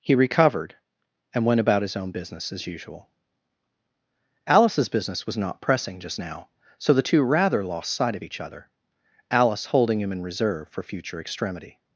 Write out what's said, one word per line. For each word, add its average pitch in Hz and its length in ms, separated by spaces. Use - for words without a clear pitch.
He 139 140
recovered, 127 600
and 117 120
went 117 140
about 104 240
his 98 120
own 95 160
business 87 400
as 95 160
usual. 82 420
Alice's 185 420
business 98 360
was 110 120
not 98 240
pressing 104 380
just 85 200
now, 80 300
so - 160
the 127 80
two 151 200
rather 139 420
lost 87 300
sight 117 220
of 104 80
each - 180
other, - 300
Alice 123 360
holding 113 320
him 98 140
in 92 80
reserve 90 480
for - 140
future 85 360
extremity. 87 600